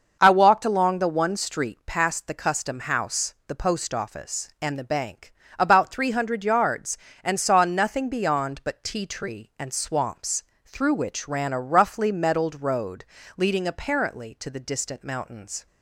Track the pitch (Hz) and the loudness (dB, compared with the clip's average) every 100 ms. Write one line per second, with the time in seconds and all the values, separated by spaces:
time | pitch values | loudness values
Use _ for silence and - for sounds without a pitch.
0 | _ _ 190 190 196 208 226 196 185 185 | _ _ 6 10 8 6 2 2 2 2
1 | 180 160 165 196 - - 123 - - 170 | 0 2 0 -2 -6 -4 -4 -6 -8 0
2 | 165 - - 156 165 151 - 127 151 131 | 0 0 -10 -4 -2 -2 -6 -8 -4 -2
3 | 110 - - _ - 139 185 170 - 120 | -2 -6 -6 _ -12 -4 -2 -2 -4 -6
4 | 107 - - - - _ 151 139 123 147 | -6 -10 -10 -10 -10 _ -6 -6 -2 -4
5 | 120 - - _ - - 180 190 190 - | -4 -12 -20 _ -20 -2 6 6 6 -4
6 | 262 226 226 226 202 233 190 117 - - | -2 -2 -2 -4 0 2 2 -2 -8 -12
7 | - - - 190 - 190 175 180 214 269 | -14 -8 -4 -2 4 4 4 2 0 0
8 | 262 247 180 143 139 139 - - - 214 | -4 -2 0 0 -2 -6 -8 -8 -10 -8
9 | 196 - 127 107 110 - 139 - - 151 | -8 -8 -10 -10 -16 -12 -8 -8 -2 -2
10 | 120 - - - _ _ _ - 277 254 | -2 -6 -6 -6 _ _ _ -2 0 0
11 | 117 - - 143 139 131 127 170 - - | -2 -6 -6 -4 -2 -4 4 6 6 2
12 | 214 190 165 160 160 147 139 127 101 90 | -2 0 0 2 -2 -4 -2 -2 -4 -10
13 | - - - - 190 190 180 170 - 285 | -18 -20 -20 -2 0 0 -4 -6 -4 -2
14 | 196 - 113 - 139 131 127 139 - 131 | -2 -6 -16 -12 -12 -10 -6 -6 -6 -10
15 | 139 131 - 113 101 - _ _ | -6 -6 -8 -14 -12 -14 _ _